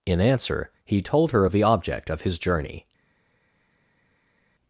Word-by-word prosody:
In 90 -3 -1
answer 120 +3 +1
he 100 - -1
told 150 - +1
her 100 -5 +4
of 95 - +2
the 105 +1 +2
object 110 -5 0
of - - -5
his 90 -3 -3
journey. 85 -5 -4
100 Hz, 140 wpm, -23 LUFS, 90-115 Hz, -, her